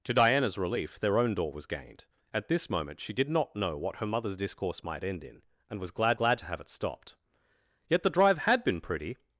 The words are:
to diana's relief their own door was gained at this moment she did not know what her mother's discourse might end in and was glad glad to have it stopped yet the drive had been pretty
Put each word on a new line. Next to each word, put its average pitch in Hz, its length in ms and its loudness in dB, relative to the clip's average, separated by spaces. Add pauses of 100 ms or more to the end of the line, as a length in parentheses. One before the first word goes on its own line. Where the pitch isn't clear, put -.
to 123 100 -4
diana's 120 440 4
relief 92 420 -2
their 104 200 4
own 120 160 2
door 82 160 0
was 73 140 -10
gained 64 400 -10 (280)
at 107 140 -4
this 165 220 -2
moment 76 300 -2
she - 140 -10
did 131 160 0
not 156 260 0
know 92 220 -2
what 80 200 -4
her 110 100 -4
mother's 107 300 -2
discourse 95 460 -4
might 82 200 -6
end 92 200 -4
in 60 200 -18 (260)
and 110 100 -8
was 90 120 -6
glad 113 260 2
glad 117 260 2
to - 60 -14
have 82 160 -6
it - 80 -16
stopped - 460 -8 (720)
yet 175 140 2
the 196 60 2
drive 185 300 6
had 233 240 2
been 90 180 0
pretty 82 360 -6 (240)